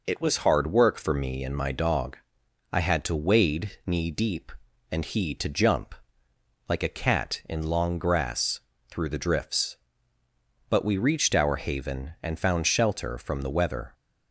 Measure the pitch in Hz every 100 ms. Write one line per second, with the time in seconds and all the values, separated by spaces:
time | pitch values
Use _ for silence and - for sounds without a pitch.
0 | - - 160 - 95 76 73 107 117 -
1 | - 71 65 65 67 71 69 67 82 76
2 | 64 - _ _ _ _ _ 90 82 80
3 | - 80 78 113 85 78 92 - - 87
4 | 82 76 113 87 - - _ _ _ 82
5 | 78 113 85 - - 71 110 71 52 -
6 | _ _ _ _ _ _ - 87 80 -
7 | - 92 53 - - 80 78 82 87 87
8 | 87 85 62 58 - - _ _ _ -
9 | 78 71 90 76 - - - - _ _
10 | _ _ _ _ _ _ _ 107 107 98
11 | 123 156 - 87 73 69 - 69 67 65
12 | 67 - 80 80 95 85 82 - 113 -
13 | 60 62 - 71 69 76 87 65 57 _
14 | _ _ _